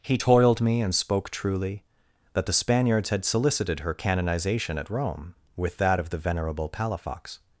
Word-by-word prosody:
He 130 -2 0
toiled 125 -1 +6
me, 115 0 +2
and 95 -5 -1
spoke 100 +3 +1
truly, 95 0 -4 0.5
that - - -1
the - - -4
Spaniards 120 -4 +3
had 100 -2 -2
solicited 115 - +1
her 80 0 -4
canonization 90 0 -1
at 70 - -7
Rome, 80 +4 -5 0.2
with 90 0 -4
that 95 -2 +3
of 85 -1 -5
the 85 - -5
venerable 80 -2 -4
Palafox. 110 +6 -7
95 Hz, 165 wpm, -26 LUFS, 85-115 Hz, 0.5 s, toiled